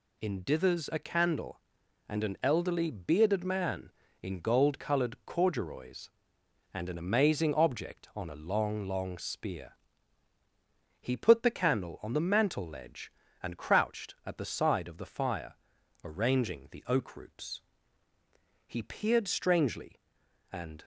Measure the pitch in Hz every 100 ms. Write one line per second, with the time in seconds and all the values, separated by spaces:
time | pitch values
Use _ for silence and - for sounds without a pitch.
0 | _ _ 107 98 92 156 180 175 147 160
1 | - 170 175 139 67 - _ _ _ _
2 | - 107 104 98 131 160 175 175 170 107
3 | 87 180 214 190 180 95 170 85 - _
4 | _ _ - 95 95 123 143 143 - 139
5 | 123 - - - 185 135 82 67 64 67
6 | - _ _ _ _ _ _ 90 87 85
7 | 87 117 151 151 160 147 160 120 95 -
8 | - 107 85 76 78 104 107 107 95 95
9 | 95 90 - - 104 85 64 _ _ _
10 | _ _ _ _ _ _ _ _ _ _
11 | - 127 - 226 240 - 175 117 87 80
12 | 107 139 170 208 208 - 85 71 60 -
13 | - _ _ _ 87 87 - 190 104 -
14 | - - 104 - 101 - 160 110 85 82
15 | 87 - 135 98 58 - _ _ _ _
16 | 82 78 120 135 110 73 65 - - 127
17 | - - 64 - - - _ _ _ _
18 | _ _ _ _ _ _ _ 120 - -
19 | 214 233 202 - 180 175 135 82 65 -
20 | _ _ _ _ _ 90 82 78